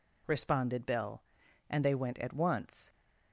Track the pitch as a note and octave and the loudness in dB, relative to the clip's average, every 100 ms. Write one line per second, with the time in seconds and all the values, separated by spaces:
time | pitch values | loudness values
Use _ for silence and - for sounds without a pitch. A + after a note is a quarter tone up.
0 | _ _ - D3 - C#3+ B2 B2 B2 A#2+ | _ _ -2 0 2 2 2 -2 0 0
1 | G#2 A2+ _ _ - _ _ D3+ C#3 C3+ | 0 -8 _ _ -20 _ _ 2 2 2
2 | B2+ - B2 C#3 F3 A#2 - - - _ | -2 -2 -6 0 0 0 -4 -10 -10 _
3 | _ _ _ | _ _ _